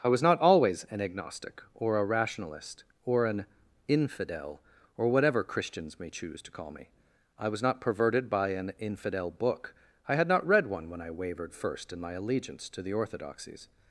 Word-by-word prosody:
I 125 - +4
was 125 +4 +4
not 170 -1 +7
always 170 - +7
an 105 - -7
Agnostic, 95 -1 -7
or 110 -1 +1
a 105 - +2
Rationalist, 105 -8 -3 0.2
or 120 -2 +3
an 105 -2 -3 0.4
"Infidel," 130 - -1 0.4
or 115 - +2
whatever 135 +4 +5
Christians 80 -2 -6
may - - -10
choose - - -10
to - - -16
call - - -11
me. - - -17 0.5
I 110 - -2
was 105 0 -5
not 130 0 +1
perverted 115 +2 +2
by 100 -3 +1
an 95 0 -4
Infidel 100 -4 -4
book. 85 - -3 0.3
I 140 - +2
had 165 +2 +4
not 185 0 +4
read 210 +2 +7
one 80 0 -7
when 85 0 -10
I 85 0 -9
wavered 85 0 -7
first - - -6
in 90 - -10
my 85 0 -8
allegiance 120 +8 -4
to - - -10
the 95 +1 -6
orthodoxies. 110 0 -7
105 Hz, 185 wpm, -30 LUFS, 90-125 Hz, 0.5 s, not